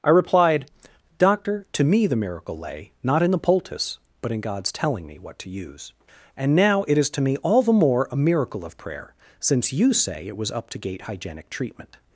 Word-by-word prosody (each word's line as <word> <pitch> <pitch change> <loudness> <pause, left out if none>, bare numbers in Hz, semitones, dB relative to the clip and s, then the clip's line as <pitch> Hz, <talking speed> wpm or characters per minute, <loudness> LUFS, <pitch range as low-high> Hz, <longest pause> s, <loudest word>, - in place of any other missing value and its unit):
I 150 - +1
replied: 165 -4 +4 0.5
"Doctor, 205 +1 +2
to 145 - +2
me 205 +9 +4
the 130 - -1
miracle 95 -7 -6
lay, - - -12
not 140 +6 +2
in 175 - +3
the 185 - +2
poultice, 180 +1 -1 0.2
but 120 - -5
in 110 -1 -4
God's 100 -3 -4
telling 135 - -3
me 75 0 -18
what - - -16
to - - -12
use; 90 -7 -12 0.4
and 140 +2 +1
now 200 +2 +5
it 145 0 +2
is 145 -1 +2
to 145 - -3
me 135 0 +1
all 240 +5 +5
the 230 -3 +2
more 135 - +3
a - - -9
miracle 140 - 0
of 85 0 -15
prayer, - - -12 0.3
since 125 -4 +1
you 240 - +3
say 90 - 0
it 100 0 -10
was 110 -1 -3
up 120 -1 -8
to - - -8
gate 95 -1 -8
hygienic 80 -7 -11
treatment." - - -9
140 Hz, 210 wpm, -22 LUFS, -, 0.5 s, now